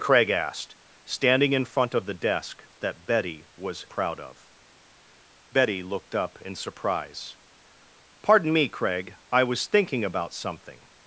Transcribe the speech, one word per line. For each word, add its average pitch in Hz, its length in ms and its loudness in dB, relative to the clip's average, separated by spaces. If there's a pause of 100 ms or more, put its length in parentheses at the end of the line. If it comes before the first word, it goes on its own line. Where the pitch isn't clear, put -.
Craig 120 300 6
asked, 82 440 -4 (300)
standing 135 480 2
in 135 100 0
front 123 300 -2
of 107 140 -2
the 98 80 -6
desk 90 500 -4 (140)
that 90 260 -6
Betty 90 400 -2 (100)
was 90 300 -8
proud 85 340 -4
of. 67 320 -16 (1000)
Betty 110 320 2
looked 95 320 -6
up 92 260 -2
in 95 140 -10
surprise." - 800 -6 (840)
Pardon 175 320 4
me, 151 160 2
Craig, 95 460 -4 (140)
I 127 140 6
was 123 240 -2
thinking 147 380 2
about 87 280 -4
something." - 540 -10 (180)